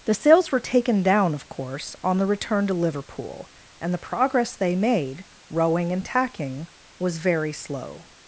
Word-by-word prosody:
The 215 - +3
sails 315 - +6
were 260 - +3
taken 240 -4 +2
down, 190 -3 +4
of 145 - -9
course, 135 +2 -8
on 185 0 +2
the 195 - +2
return 205 0 0
to 195 - 0
Liverpool, 165 -5 -5 0.3
and 170 +2 -3
the 180 - -2
progress 255 - 0
they 180 -2 0
made, 185 - 0 0.3
rowing 165 +2 +1
and 185 +1 -3
tacking, 165 - -3 0.3
was 180 -2 -2
very 160 -3 0
slow. 140 -3 -10
185 Hz, 165 wpm, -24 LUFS, 160-215 Hz, 0.3 s, sails